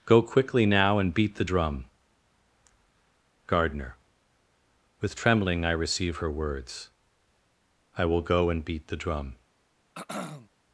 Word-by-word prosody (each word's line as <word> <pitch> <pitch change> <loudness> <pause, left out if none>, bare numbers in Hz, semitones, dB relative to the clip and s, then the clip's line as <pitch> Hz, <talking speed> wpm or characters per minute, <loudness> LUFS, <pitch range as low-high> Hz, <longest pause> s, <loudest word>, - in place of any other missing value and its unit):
Go 115 0 +8
quickly 125 0 +3
now 100 0 +5
and 95 -4 0
beat 105 -2 +1
the - - -2
drum! 80 -8 -1 1.6
GARDENER. 75 -7 -1 1.0
With - - -4
trembling 95 -7 +2
I 85 - +2
receive 85 0 -1
her 85 - -3
words. 75 -4 -7 1.1
I - - 0
will 85 0 +1
go 85 0 +2
and 80 -2 -2
beat 80 -1 -8
the - - -6
drum. 75 -7 -6
85 Hz, 115 wpm, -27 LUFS, 80-100 Hz, 1.6 s, Go